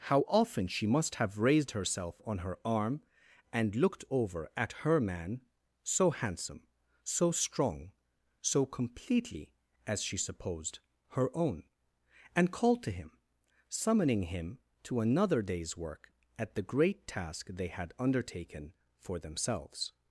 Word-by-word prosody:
How 140 0 +6
often 210 - +3
she 105 +4 -1
must 155 +9 +3
have 105 -3 -1
raised 135 +5 +5
herself 90 -4 -2
on 110 -4 -3
her 90 +1 -6
arm 115 +6 0 0.5
and 110 -3 +1
looked 190 +11 +3
over 100 - -1
at - - -2
her 160 +1 +5
man, 100 - -3 0.4
so - - +5
handsome, - - -4 0.4
so 175 -1 +3
strong, 115 - 0 0.5
so 140 -1 +4
completely, 125 - -2 0.3
as - - -1
she - - -2
supposed, 80 -4 -4 0.3
her 130 0 +1
own, 165 -6 0 0.7
and 175 0 +5
called 240 +3 +4
to - - -3
him, 90 -5 -10 0.6
summoning 165 - +3
him 85 -1 -7 0.3
to 120 -2 -1
another 135 - +4
day's 85 -4 -4
work 80 -3 -10 0.3
at - - -5
the 105 - -2
great 155 - +2
task 85 0 -7
they 90 -1 -4
had 90 -2 -8
undertaken 90 - -2 0.3
for 85 - -6
themselves. 80 +1 -3
110 Hz, 135 wpm, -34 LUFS, 90-145 Hz, 0.7 s, How